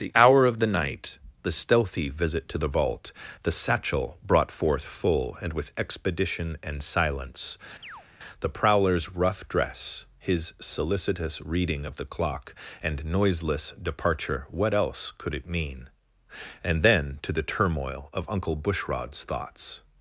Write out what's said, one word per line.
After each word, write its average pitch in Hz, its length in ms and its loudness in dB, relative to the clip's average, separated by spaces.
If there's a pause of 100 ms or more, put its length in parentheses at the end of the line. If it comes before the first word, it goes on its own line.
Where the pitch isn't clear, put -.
The - 140 -8
hour 127 300 10
of 117 160 2
the 110 120 2
night, - 460 -2 (240)
the 85 80 0
stealthy 95 580 4
visit 78 400 -2
to 82 100 -4
the 76 100 0
vault, 69 420 -2 (320)
the - 80 2
satchel - 760 0
brought 85 240 4
forth 73 360 0
full 69 580 0
and 92 100 -4
with 76 240 -6
expedition 85 880 -2
and 73 220 -4
silence, 69 760 0 (800)
the - 100 -2
prowler's 98 600 4
rough 92 380 -2
dress, - 580 -2 (120)
his 85 420 -2
solicitous 85 840 -2
reading 78 440 -2
of 73 120 -10
the 69 80 -6
clock, - 500 -6 (260)
and 76 240 -4
noiseless 82 760 0
departure 80 680 -2
what 101 240 0
else 95 380 -2
could 73 240 -6
it 65 100 -8
mean? 71 440 -6 (760)
And 80 180 0
then 76 400 4
to - 100 -4
the 71 120 -2
turmoil 71 680 -2
of 92 160 -4
Uncle 90 280 -2
Bushrod's 73 680 -4
thoughts - 600 -4 (180)